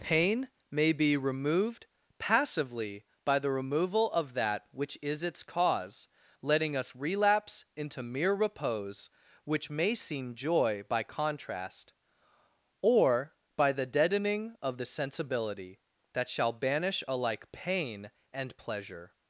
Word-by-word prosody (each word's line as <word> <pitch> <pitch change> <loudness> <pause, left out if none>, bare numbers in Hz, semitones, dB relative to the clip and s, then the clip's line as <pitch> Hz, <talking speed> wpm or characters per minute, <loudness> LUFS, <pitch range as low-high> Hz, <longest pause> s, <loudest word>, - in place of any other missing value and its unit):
Pain 195 +11 +3 0.2
may 150 +2 +4
be 150 -2 +4
removed 145 - 0 0.3
passively 115 - +1 0.2
by 140 0 +4
the 140 0 -1
removal 165 +12 +1
of 155 -7 -1
that 105 -4 0
which 140 +2 -5
is 150 +2 -3
its 175 -2 -1
cause, 135 - 0 0.3
letting 150 +1 +2
us 130 -2 -2
relapse 205 +9 +2
into 150 -4 -4
mere 135 +11 +1
repose, 110 - -2 0.4
which 150 -1 -1
may 165 +10 +1
seem 135 - +1
joy 115 -7 +1
by 115 -1 +1
contrast, 150 -11 -5 0.9
or 130 +5 +5 0.2
by 145 -2 +5
the 135 -1 -2
deadening 205 - +1
of 130 -2 -3
the 125 - -5
sensibility, 120 - -2 0.3
that 125 0 -1
shall 115 0 +2
banish 150 +11 +1
alike 125 -5 -2
pain 135 - -3 0.2
and 130 -2 -6
pleasure. 100 -4 -9
145 Hz, 125 wpm, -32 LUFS, 125-170 Hz, 0.9 s, or